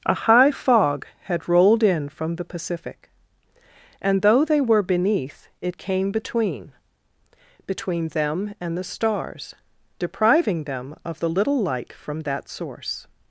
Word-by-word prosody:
A - - +3
high 245 +5 +7
fog 220 - +2 0.2
had 170 -3 -3
rolled 190 +6 +6
in 165 -9 +2
from 160 +3 -5
the 175 - -6
Pacific, 175 0 -8 0.9
and 195 0 +1
though 225 +7 +6
they 305 -1 +2
were 225 -6 +4
beneath, 180 -6 -1
it 180 0 -4
came 190 +1 -2
between 205 - -3 0.9
between 175 -3 -3
them 160 +7 -2
and 170 -1 -4
the 180 - -4
stars, 220 +3 -4 0.5
depriving 215 - +2
them 135 0 -8
of 165 -2 -7
the 165 - -1
little 210 +11 +1
light 130 - -3
from 150 +1 -8
that 140 -3 -5
source. - - -7
180 Hz, 140 wpm, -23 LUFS, 160-215 Hz, 0.9 s, high